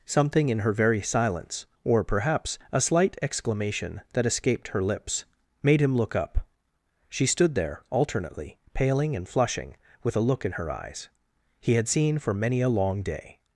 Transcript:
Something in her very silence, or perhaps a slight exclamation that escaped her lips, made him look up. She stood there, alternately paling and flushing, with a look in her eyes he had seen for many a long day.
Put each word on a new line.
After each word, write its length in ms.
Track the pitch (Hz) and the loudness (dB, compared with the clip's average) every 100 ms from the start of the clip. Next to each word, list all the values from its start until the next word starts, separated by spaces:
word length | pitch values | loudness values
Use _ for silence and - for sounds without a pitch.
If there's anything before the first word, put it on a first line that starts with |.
Something 440 | - - 147 160 143 | 2 2 4 4 2
in 100 | 110 | 2
her 140 | 110 | 0
very 280 | 104 110 110 | 4 2 2
silence, 640 | - 120 117 85 - - - _ | 0 0 0 -2 -6 -12 -12 _
or 200 | 127 113 | 0 2
perhaps 540 | - 101 135 156 - - - | 2 0 0 -2 -4 -10 -4
a 100 | 131 | -2
slight 360 | - 165 190 - | 2 2 2 0
exclamation 800 | 139 - - 104 104 - 87 85 - | -6 -4 -4 -2 -2 -4 -6 -10 -6
that 120 | 123 | -2
escaped 440 | 117 - 131 120 - | 0 0 0 0 -2
her 140 | 104 | -2
lips, 420 | 95 101 - - - _ _ _ | 0 -2 -4 -8 -8 _ _ _
made 180 | 139 151 | 2 4
him 140 | 139 | 4
look 200 | 123 110 | 2 0
up. 320 | 101 78 - - _ _ _ _ _ _ | -2 0 -2 -2 _ _ _ _ _ _
She 160 | - | -2
stood 300 | 135 - 175 | 0 2 2
there, 280 | 123 78 71 _ | 2 -4 -6 _
alternately 680 | 123 117 110 85 - 95 - _ | -2 0 -2 -6 -10 -12 -14 _
paling 420 | - 135 135 156 | -2 0 2 0
and 120 | 117 90 | -4 -2
flushing, 480 | 135 120 - 65 - _ _ | 0 0 -2 -10 -18 _ _
with 120 | 120 | -2
a 60 | 110 | 0
look 240 | 117 139 | 0 0
in 80 | 98 | -2
her 180 | 90 82 | -4 -6
eyes 380 | 60 - - - _ _ _ _ _ | -6 -8 -12 -16 _ _ _ _ _
he 140 | - | 0
had 120 | 117 113 | 2 2
seen 300 | 156 151 151 | 0 2 0
for 160 | - | -2
many 260 | 101 113 123 | -2 0 0
a 100 | 127 | 2
long 340 | 110 95 98 | 2 0 -2
day. 340 | 90 76 - - _ | -4 -6 -10 -20 _